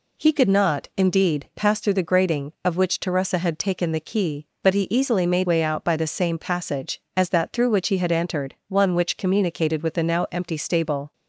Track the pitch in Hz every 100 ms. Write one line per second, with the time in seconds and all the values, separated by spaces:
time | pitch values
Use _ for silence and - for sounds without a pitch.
0 | _ _ 302 302 196 196 190 143 - -
1 | 190 190 185 151 - - 208 214 - 190
2 | 170 185 185 151 139 _ 180 165 185 -
3 | - 180 190 175 175 160 202 185 170 160
4 | - 214 180 147 - _ 190 196 196 233
5 | 269 208 175 180 185 165 156 156 - 156
6 | 160 - 175 165 - 180 - 139 135 -
7 | _ - 185 175 165 - 247 208 - 185
8 | 175 165 170 160 139 - _ 190 190 175
9 | 175 - 185 196 185 - 156 156 165 170
10 | 165 170 180 180 180 156 - 170 160 143
11 | 143 _